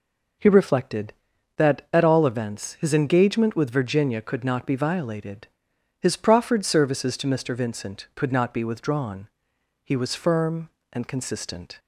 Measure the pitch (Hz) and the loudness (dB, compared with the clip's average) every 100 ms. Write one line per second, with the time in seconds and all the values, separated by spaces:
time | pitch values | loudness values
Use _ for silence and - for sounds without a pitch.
0 | _ _ _ _ 208 196 - 131 - 110 | _ _ _ _ 4 4 4 -2 -2 -8
1 | 104 _ _ _ _ - 156 139 _ 170 | -8 _ _ _ _ 0 2 2 _ 4
2 | 165 160 151 113 104 104 - - 156 151 | 6 6 4 0 -6 -8 -12 -6 0 0
3 | 143 170 202 220 220 170 139 131 123 151 | 4 4 4 4 0 0 0 0 0 0
4 | 143 113 - 131 127 127 - 131 147 185 | 0 -2 -6 -4 -2 -2 -2 -2 -2 -2
5 | 123 107 101 104 - _ _ _ _ _ | -6 -8 -10 -14 -18 _ _ _ _ _
6 | 180 - - 226 - 226 - 165 135 135 | -2 0 4 4 4 -2 2 2 2 0
7 | 131 - 139 131 - 120 120 - 101 98 | -4 -4 -4 -4 -4 -4 -4 -6 -12 -12
8 | - - 143 127 120 120 113 113 - 147 | -18 -6 -2 0 0 -2 -4 -4 -4 -2
9 | 120 98 101 _ _ _ _ _ _ 135 | -4 -8 -14 _ _ _ _ _ _ -2
10 | 123 - 175 165 160 165 160 _ _ 120 | -2 -2 0 2 0 -4 -10 _ _ -8
11 | 117 131 - 104 - 90 90 - | -6 -6 -6 -8 -8 -12 -14 -20